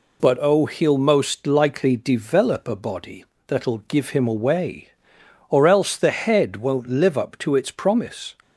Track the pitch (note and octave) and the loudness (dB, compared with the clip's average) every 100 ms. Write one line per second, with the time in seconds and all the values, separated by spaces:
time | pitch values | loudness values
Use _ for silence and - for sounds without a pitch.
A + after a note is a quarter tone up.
0 | _ _ C#3+ B2+ C#3+ D3+ C#3+ - D#3 C#3 | _ _ 2 2 2 2 0 0 0 2
1 | C#3 D3 C#3 - D3 C#3+ D3 - C3+ A#2+ | 4 2 0 -6 0 2 0 0 -2 0
2 | - A#2+ G#2+ E3+ C#3 - - G2+ A2 F#2 | -2 -4 0 0 0 -2 -6 -8 -8 -10
3 | - - _ _ _ C#3 - A2+ _ D3 | -12 -20 _ _ _ -4 -4 -6 _ -2
4 | C3 C#3+ A#2 A2 A#2+ E3+ D#3+ - - _ | 0 -2 -2 -2 -2 -2 -4 -10 -20 _
5 | _ _ _ _ _ C#3+ D#3 G3 - - | _ _ _ _ _ 4 6 4 2 0
6 | D#3+ - - G#3+ A2+ G2 B2 C3+ A#2+ B2+ | -2 0 0 0 0 -4 -4 -4 -2 0
7 | F#3 C3 G2 - - C#3 B2+ - F#3+ A3+ | 2 0 -6 -6 0 0 -2 -2 0 0
8 | C3 - - - _ | -4 -12 -16 -18 _